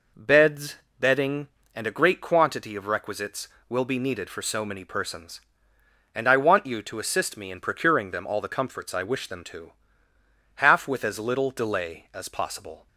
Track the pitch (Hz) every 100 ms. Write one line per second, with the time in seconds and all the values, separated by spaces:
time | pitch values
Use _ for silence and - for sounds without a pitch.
0 | _ - 110 147 156 147 143 - _ _
1 | 127 135 139 143 143 _ _ 117 110 117
2 | 170 - - 170 151 127 110 101 101 107
3 | - 98 104 - - _ _ 123 127 127
4 | 131 107 90 - - 110 104 98 90 101
5 | 92 85 82 - _ _ _ _ _ _
6 | _ 107 117 135 143 196 139 113 - 110
7 | - 185 175 - 95 92 - - 165 147
8 | 98 87 95 104 95 - 127 - 87 92
9 | 95 135 - 90 82 85 82 _ _ _
10 | _ _ _ _ _ - 139 165 - 131
11 | 113 101 110 127 135 127 113 101 85 78
12 | _ 98 - - 90 - 82 80 _